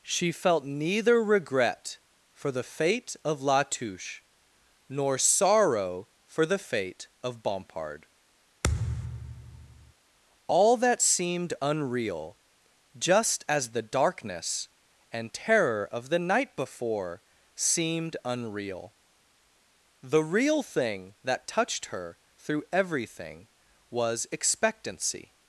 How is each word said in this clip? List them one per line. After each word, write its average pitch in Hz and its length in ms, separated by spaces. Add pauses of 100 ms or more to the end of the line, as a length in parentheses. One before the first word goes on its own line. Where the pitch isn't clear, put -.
She - 300
felt 165 340
neither 190 580
regret 139 760 (340)
for - 180
the 123 120
fate 196 600
of 147 180
La 135 220
Touche - 600 (640)
nor 135 280
sorrow 127 920 (160)
for - 200
the 185 140
fate - 480 (160)
of 120 200
Bompard, 80 640 (2500)
all 214 300
that 240 240
seemed 175 600
unreal, 120 760 (600)
just 190 520
as 139 220
the 117 100
darkness 117 880 (420)
and 117 220
terror 139 580
of 120 180
the 170 100
night 190 360
before 104 680 (320)
seemed 165 680
unreal. 104 720 (1080)
The 143 200
real 262 400
thing 101 600
that 127 240
touched - 400
her 90 320 (180)
through 151 360
everything 107 760 (420)
was 117 420
Expectancy. - 1040 (140)